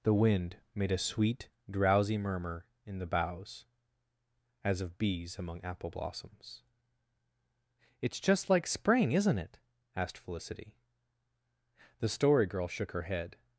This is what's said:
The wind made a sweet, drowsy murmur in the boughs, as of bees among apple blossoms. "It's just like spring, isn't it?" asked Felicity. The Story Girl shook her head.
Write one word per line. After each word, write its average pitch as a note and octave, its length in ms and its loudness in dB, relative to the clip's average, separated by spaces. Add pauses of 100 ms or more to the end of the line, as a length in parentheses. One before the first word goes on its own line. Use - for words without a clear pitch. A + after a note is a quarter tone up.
The G#2+ 100 4
wind G2+ 480 2 (120)
made G2 180 0
a F#2 60 2
sweet, G#2+ 520 0 (200)
drowsy G2 480 4
murmur F2 500 -4 (180)
in G2+ 120 -8
the F#2 80 -4
boughs, F2 600 -4 (960)
as G2 180 0
of F2 160 -8
bees F2 400 -2
among E2+ 240 -8
apple F2+ 300 -8
blossoms. - 720 -10 (1400)
"It's - 200 -4
just - 280 2
like F3+ 180 4
spring, G#3 460 2
isn't F3 260 4
it?" - 220 -8 (340)
asked F#2 220 -2
Felicity. - 640 -12 (1200)
The A2+ 100 -2
Story C#3 380 4
Girl F2+ 200 -2
shook - 260 -6
her F2 100 -4
head. E2 360 -6 (200)